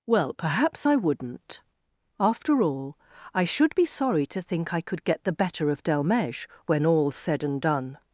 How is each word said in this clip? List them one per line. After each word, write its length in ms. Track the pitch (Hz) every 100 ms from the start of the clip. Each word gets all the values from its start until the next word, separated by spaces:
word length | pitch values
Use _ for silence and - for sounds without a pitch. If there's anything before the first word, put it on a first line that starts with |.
"Well, 280 | - 220 135
perhaps 540 | - 160 165 277 -
I 100 | 294
wouldn't! 680 | 285 170 135 123 120 - - _ _ _ _ _ _
After 420 | 208 226 - 285
all, 360 | 175 135 135 - _ - -
I 120 | 185
should 300 | 180 - 311
be 100 | -
sorry 400 | 349 - 269 170 143
to 140 | 190
think 320 | 175 170 165
I 80 | 170
could 240 | - 175
get 180 | - 160
the 100 | -
better 360 | 165 185 - 147
of 140 | 143
Delmege, 640 | - 147 143 240 143 117 - - -
when 180 | 151
all's 300 | 156 160 143
said 280 | - - 147
and 180 | 147 139
done. 360 | 160 147 131 139 _